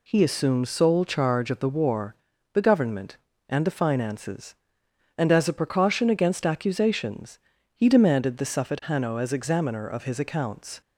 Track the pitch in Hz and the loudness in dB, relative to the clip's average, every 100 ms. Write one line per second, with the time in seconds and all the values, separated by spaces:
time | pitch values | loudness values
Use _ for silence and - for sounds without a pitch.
0 | _ 220 160 - 139 127 123 - 165 170 | _ 2 2 2 0 0 -2 2 2 2
1 | 180 - 131 123 120 127 135 147 151 110 | -2 -2 0 0 -2 -4 -4 0 -2 -2
2 | 101 - _ _ _ 202 214 196 120 101 | -6 -12 _ _ _ 0 2 2 0 -4
3 | 98 - _ _ _ 139 160 - 160 131 | -10 -18 _ _ _ -2 -2 0 0 0
4 | 113 107 - 98 - _ _ _ _ _ | -2 -6 -10 -12 -16 _ _ _ _ _
5 | _ - 165 165 175 160 160 185 196 - | _ -2 4 4 2 -4 -4 0 0 2
6 | 233 214 175 185 170 160 202 185 220 208 | 0 2 0 0 -4 -2 -4 0 0 0
7 | 110 101 - - _ _ _ _ 240 262 | -6 -10 -16 -20 _ _ _ _ 6 6
8 | 202 135 127 123 139 - 127 147 - 147 | 6 4 0 -4 -4 -4 -4 -6 -4 -2
9 | 120 113 123 135 143 165 147 110 107 117 | -2 -4 -4 -4 -2 -2 -2 -4 -6 -8
10 | 135 123 147 165 123 - - - _ | -6 -6 -6 -4 -4 -8 -16 -18 _